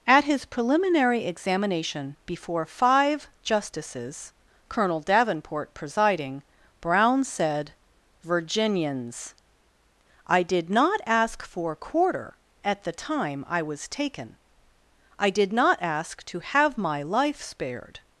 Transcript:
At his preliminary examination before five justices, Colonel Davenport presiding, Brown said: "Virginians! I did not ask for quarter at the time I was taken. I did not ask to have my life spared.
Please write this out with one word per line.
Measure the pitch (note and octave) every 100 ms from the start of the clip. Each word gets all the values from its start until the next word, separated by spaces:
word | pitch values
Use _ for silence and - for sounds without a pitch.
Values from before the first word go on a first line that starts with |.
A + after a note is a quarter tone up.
| -
At | C4+
his | C#4+ C#4
preliminary | - - A#3 D#4 F#4+ E4 B3 A#3+
examination | E3+ E3+ G3 F#3 G3+ E3+ D#3+ D3+ C#3 D3
before | - F3 - E3+
five | D#3 - B3 C4+ C#4+ D4+ - _
justices, | - G#3+ - - - B2+ A#2+ D#3+ - _ _ _ _
Colonel | - G3 D#3+
Davenport | D3+ G3+ A#3 D#3+ - D3+ C3+
presiding, | - D3+ G#3+ G#3+ G#3 C3+ C3+ _ _ _ _
Brown | E3+ F3+ A3+ C4+
said: | C4 - D#3+ D3 D3+ _ _ _ _ _
"Virginians! | E3 F3 E3 G#3+ A3 G3 D3+ C3+ A#2+ - - _ _ _ _ _ _ _ _ _
I | - F3+
did | F3 F3+ E3
not | G#3+ D4+ G#4
ask | A3+ A3+ A3+ -
for | - F#3 E3
quarter | D3+ - D#4+ F#4 F3+ A2+ _ _ _
at | G3+ G3+
the | F3
time | - - D4+ E3 C#3 -
I | F3
was | D3+ C#3+ -
taken. | - C#4+ - A2+ - _ _ _ _ _ _ _ -
I | G3+
did | G3+ G3
not | A3+ D#4 F4
ask | F3 D3+ E3 -
to | - F3
have | - C#4+ D4 A#3
my | E3+ D3
life | D3 G#3+ D4 C#4+
spared. | - - C#3 B2 - - _ _